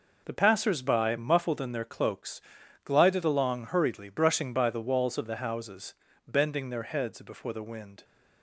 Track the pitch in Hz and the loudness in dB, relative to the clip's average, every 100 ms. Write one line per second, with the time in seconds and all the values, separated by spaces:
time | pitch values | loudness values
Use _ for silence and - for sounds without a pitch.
0 | _ _ - 135 202 214 226 151 127 117 | _ _ -12 4 4 6 2 0 2 2
1 | 113 117 117 175 175 147 131 120 117 - | 2 0 2 2 2 -4 -4 -6 -8 -2
2 | 123 98 - - - - - _ - 143 | -2 -2 -12 -14 -18 -20 -20 _ 2 6
3 | 180 185 160 139 127 123 113 180 147 107 | 6 4 0 2 0 -2 -2 0 0 -2
4 | 101 101 160 - 135 123 120 113 113 131 | -10 2 2 2 -2 0 0 0 0 0
5 | 127 135 113 110 123 117 110 98 - - | 0 -2 -6 -6 -4 -6 -8 -14 -16 -18
6 | _ _ - 143 151 143 131 120 113 151 | _ _ -2 0 0 -2 -4 -6 -4 -4
7 | 120 - 104 107 127 110 107 113 101 98 | -4 -8 -18 -10 -6 -6 -6 -10 -12 -18
8 | _ _ _ _ | _ _ _ _